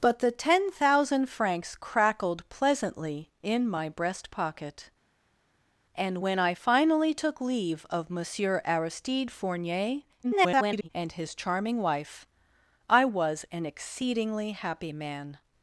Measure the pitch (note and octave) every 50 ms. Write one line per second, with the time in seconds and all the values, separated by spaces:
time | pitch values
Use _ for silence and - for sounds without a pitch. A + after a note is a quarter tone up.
0 | - A#3+ A#3 - - A#3+ A#3 - - D4 E4+ F#4+ G4+ G4 - - D4 C#4 C#4+ C#4+
1 | D4 C4 C#4+ C4+ C4+ B3+ - - A3+ G3 F3 E3+ F3+ - - - - - - A#3
2 | G#3 G#3+ G#3+ - G#3 F3+ E3+ E3+ - _ - - C4+ C#4 C#4+ C4+ - - - -
3 | D#3+ D#3 D3 D3 D#3+ _ _ _ - G3+ A3+ A#3+ B3 A3+ F#3+ D#3+ D#3+ D#3 D#3 -
4 | E3+ F3 F#3 - - - - - F3 D#3 D3+ - D3+ D3 - - - - _ _
5 | _ _ _ _ _ _ _ _ _ _ _ _ _ _ _ _ _ _ _ -
6 | F#3+ F#3+ F#3 F3+ F#3 F#3+ F#3+ F#3+ F3+ F3 F3 - - - A#3+ C4 D#4 D#4+ D#4+ D#4
7 | D#4 D#4+ D4+ - - D#4 D4 - C4 B3 B3+ A#3+ F#3+ E3 D#3+ D#3 - - - E3+
8 | D#3+ - F3+ F3 E3+ - - - G3+ F#3+ F#3+ F3 - - E3 E3 D#3+ E3 - -
9 | _ - C4 C4 C4 A#3+ - - - F#3 F3+ F3 F3 E3+ E3+ F#3 G3+ A3+ C4 C#4+
10 | - _ _ _ - B3 B3 G4 F#4 F3+ - C4+ G#3+ G#3 G#3 G3+ - - - E3+
11 | E3+ E3 - F3+ E3 D3+ - - - F#3+ F3+ F#3+ G#3 A3 A#3+ A#3 G3+ E3+ D3 C#3+
12 | D3+ - - - - _ _ _ _ _ _ _ _ _ _ _ _ - A3 B3
13 | C4 C4 G#3 F#3 E3 D#3 D#3 D#3 - _ - E3+ E3 D3 - - - - - -
14 | C4 B3+ A#3+ A3+ A3 A3 A3 G#3+ G#3+ G#3+ G3+ - - F3 E3 - F3 D#3+ D3 D3+
15 | D3+ D3 D3 C#3+ C#3+ D3 C#3+ - _ _ _ _